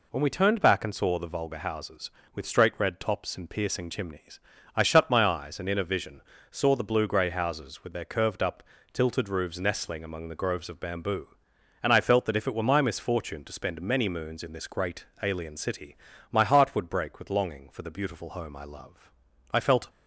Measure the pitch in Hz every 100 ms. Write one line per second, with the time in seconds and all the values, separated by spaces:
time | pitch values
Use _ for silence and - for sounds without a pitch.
0 | _ 131 147 - 196 220 123 101 107 -
1 | 95 87 85 82 82 78 87 78 - 80
2 | - _ _ - - - 113 - 98 90
3 | - 101 - - 85 - 104 - 85 -
4 | 90 73 _ - _ - - - 107 -
5 | - 120 104 80 71 - 95 101 85 90
6 | - 69 _ - _ - 139 131 107 110
7 | 107 101 90 90 87 80 69 - - 87
8 | 82 - 110 92 92 - _ - _ -
9 | 127 123 101 95 90 85 98 101 - 82
10 | 80 80 80 82 92 90 85 80 87 85
11 | 85 95 73 _ _ _ _ _ 120 117
12 | - 123 - 104 131 113 113 143 135 -
13 | - 120 - 80 - - 98 82 92 131
14 | 104 85 80 80 82 80 - - 92 -
15 | - _ 101 92 80 78 - - 73 -
16 | - - - 110 104 143 135 110 85 95
17 | 76 - - 98 92 71 69 - 82 78
18 | 98 85 82 90 80 71 73 73 65 _
19 | _ _ _ _ _ 117 - 127 - _